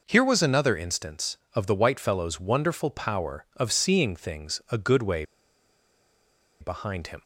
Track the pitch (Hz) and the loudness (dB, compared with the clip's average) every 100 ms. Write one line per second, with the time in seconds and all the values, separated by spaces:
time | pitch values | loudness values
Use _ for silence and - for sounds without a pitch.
0 | - 214 262 233 156 131 139 87 87 - | 4 4 6 4 4 4 2 0 -2 -6
1 | 80 78 - - _ 117 98 95 117 135 | -8 -8 -8 -8 _ -4 0 4 4 2
2 | - 95 85 82 90 131 160 - 156 - | -2 -2 -2 -6 -2 0 0 -2 -6 -4
3 | - 101 78 71 - - 120 - - 190 | -4 -4 -4 -8 -16 -4 -2 0 2 2
4 | 127 85 - 76 78 - - 117 98 131 | 2 -2 -8 -10 -8 -10 -4 -4 4 2
5 | 104 82 76 _ _ _ _ _ _ _ | 4 -2 -4 _ _ _ _ _ _ _
6 | _ _ _ _ _ _ - 90 107 92 | _ _ _ _ _ _ -8 -6 -6 -6
7 | 80 76 | -8 -14